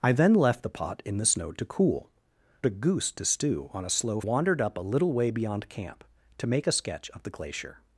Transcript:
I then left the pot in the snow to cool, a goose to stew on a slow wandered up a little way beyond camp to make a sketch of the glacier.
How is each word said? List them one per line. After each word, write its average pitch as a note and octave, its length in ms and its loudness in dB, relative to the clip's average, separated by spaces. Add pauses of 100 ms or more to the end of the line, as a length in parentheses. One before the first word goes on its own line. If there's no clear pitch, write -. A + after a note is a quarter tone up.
I B2 80 6
then D#3+ 220 6
left C3+ 300 4
the - 80 -6
pot E2 360 -8
in G2+ 120 -4
the G#2+ 80 -2
snow E2+ 280 0
to - 120 -6
cool, B2 440 0 (560)
a A#2+ 60 4
goose C3 420 0
to - 120 -10
stew E2+ 480 -2
on F#2+ 120 -6
a F2+ 60 -6
slow A2 300 -2
wandered C3 420 0
up G#2 160 -2
a F2+ 40 -6
little D3 300 0
way A#2+ 180 2
beyond G#2+ 380 -4
camp - 360 -10 (340)
to - 80 -4
make B2 200 0
a D#3+ 60 2
sketch - 380 -4
of - 140 -18
the G#2 60 -8
glacier. - 500 -12 (180)